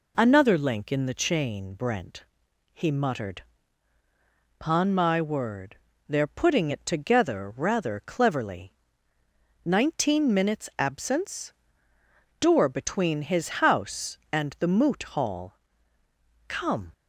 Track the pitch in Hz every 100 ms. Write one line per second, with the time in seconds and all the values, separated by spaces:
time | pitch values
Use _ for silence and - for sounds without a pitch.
0 | _ - 233 294 254 170 143 107 - 135
1 | 131 123 - 165 131 101 95 98 123 104
2 | 87 - _ _ _ _ _ - 165 139
3 | 139 120 101 92 - _ _ _ _ _
4 | _ _ _ _ _ _ 156 165 190 190
5 | 170 165 156 147 117 101 95 - _ _
6 | - 147 147 - 339 285 156 139 - 160
7 | 147 247 208 98 98 117 170 233 123 104
8 | - - 240 147 107 87 95 _ _ _
9 | _ _ _ _ _ _ 170 190 294 -
10 | - 302 294 196 202 214 - - 135 135
11 | - 277 403 - - _ _ _ _ _
12 | _ _ _ _ 320 320 151 135 - -
13 | 175 151 143 175 - - 311 147 - -
14 | - - _ 156 147 - 170 190 285 -
15 | - - 117 90 92 _ _ _ _ _
16 | _ _ _ _ _ - 339 160 87 -